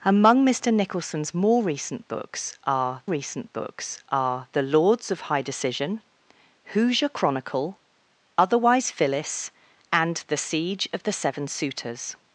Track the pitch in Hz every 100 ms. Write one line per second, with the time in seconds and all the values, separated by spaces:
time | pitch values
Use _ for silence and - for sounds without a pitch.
0 | 196 202 214 254 269 240 240 220 190 185
1 | - 156 151 170 202 240 202 139 - 131
2 | - - - - - - - 135 127 127
3 | - 156 139 139 - - - - - -
4 | _ 139 131 127 127 147 135 156 180 233
5 | - 185 - 147 135 - 131 123 143 220
6 | _ _ _ _ _ _ - 202 240 247
7 | 285 - 151 135 - 131 151 196 _ _
8 | _ _ _ - 185 240 233 254 - -
9 | 143 139 151 - - _ _ _ _ 170
10 | 165 165 - 147 - 156 170 196 - 160
11 | - - 147 143 143 - 143 - 120 120
12 | - - _